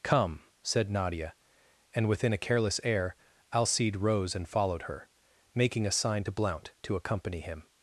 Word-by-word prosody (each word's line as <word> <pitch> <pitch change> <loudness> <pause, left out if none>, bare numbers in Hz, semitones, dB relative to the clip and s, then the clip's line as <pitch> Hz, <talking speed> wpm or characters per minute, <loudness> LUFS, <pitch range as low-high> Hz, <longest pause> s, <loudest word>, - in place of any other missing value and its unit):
"Come," 115 - +3 0.2
said 110 -3 +2
Nadia. 90 -5 -2 0.6
And 115 -2 +2
within 110 +2 +2
a 105 - -1
careless 110 -6 +3
air, 95 -6 +1 0.4
Alcide 115 -2 +3
rose 100 -2 +1
and 90 -4 -6
followed 90 -3 0
her, - - -10 0.4
making 125 -2 +2
a 100 - -1
sign 105 -1 +2
to 105 +3 -4
Blount 100 -8 -2
to - - -2
accompany 85 -2 -4
him. 80 -1 -10
100 Hz, 160 wpm, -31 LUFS, 90-115 Hz, 0.6 s, Come